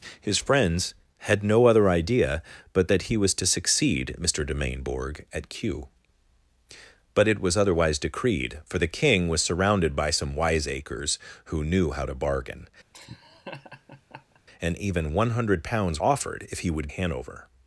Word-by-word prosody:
His - - 0
friends 85 +2 +2 0.3
had 105 0 +1
no 110 +4 +6
other 110 -4 +7
idea 85 - +1 0.3
but 95 -1 +3
that 95 -3 +2
he 115 - -2
was 95 -2 +3
to 95 - -2
succeed 65 -7 +2
Mister - - 0
De - - -5
Mainborg 65 +1 -6
at - - -9
Kew. - - -7 1.2
But 105 - +5
it 110 -2 +2
was 90 -1 +1
otherwise 85 -6 +3
decreed, 65 0 -3
for 90 - -4
the 85 - +2
King 90 - +3
was 80 0 +2
surrounded 90 -4 +2
by 75 0 0
some 75 -3 0
wiseacres 80 -1 -2 0.3
who 75 -2 -5
knew 90 -1 +1
how 70 -2 -5
to 70 - -8
bargain, 65 0 -5 1.9
and 85 0 -3
even 90 -7 -3
one 115 +4 +2
hundred 110 -8 0
pounds 95 -10 -2
offered - - -1
if - - -7
he 90 - -2
would 75 -2 -5
Hanover! 80 -3 -7
85 Hz, 155 wpm, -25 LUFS, 75-100 Hz, 1.9 s, other